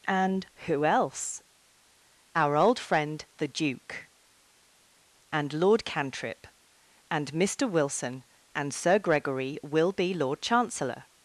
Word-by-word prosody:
"And 190 0 +1 0.2
who 150 -3 0
else?" 155 - +1 0.9
"Our 150 -3 +3
old 215 +11 +6
friend 155 -3 0
the 155 - -2
Duke, 140 -2 -4 1.2
and 150 -2 -1
Lord 190 +9 +4
Cantrip, 140 -4 -5 0.6
and 145 -1 -2
Mister 195 - +1
Wilson, 140 - -1 0.3
and 145 -1 -3
Sir 180 +9 +4
Gregory 145 -5 0
will 160 +5 +2
be 190 -1 0
Lord 145 -3 -2
Chancellor." 240 0 0
155 Hz, 110 wpm, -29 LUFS, 145-190 Hz, 1.2 s, old